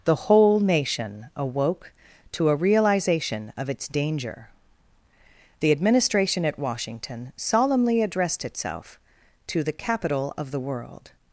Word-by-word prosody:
The 160 - +4
whole 210 +4 +6
nation 120 - -1
awoke 140 +5 -3 0.4
to 160 -2 +1
a 150 - +4
realization 180 - +1
of 135 +2 -6
its 140 - -5
danger. 145 -4 -4 1.1
The 155 0 +4
Administration 195 - +3
at 150 -2 -2
Washington 120 0 -7
solemnly 240 -1 +2
addressed 180 -4 -1
itself - - -8 0.5
to 165 -3 -1
the 155 0 -3
capital 155 - -3
of 150 -3 -7
the 140 -2 -4
world. 130 -2 -9
155 Hz, 120 wpm, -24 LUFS, 135-200 Hz, 1.1 s, whole